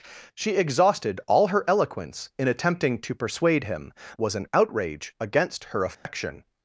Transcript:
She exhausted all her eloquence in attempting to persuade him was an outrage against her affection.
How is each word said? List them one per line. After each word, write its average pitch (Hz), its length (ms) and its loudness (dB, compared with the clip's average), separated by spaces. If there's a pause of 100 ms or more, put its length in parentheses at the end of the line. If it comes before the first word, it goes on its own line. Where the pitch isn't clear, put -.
(320)
She - 240 -2
exhausted 156 680 2
all 175 220 6
her 196 180 2
eloquence 156 720 -2
in 131 80 0
attempting 143 540 0
to - 120 -8
persuade 147 520 0
him 76 280 -8 (240)
was 104 180 -2
an 101 200 -4
outrage 104 680 0
against 139 440 -2
her 98 200 -2
affection. - 600 -8 (200)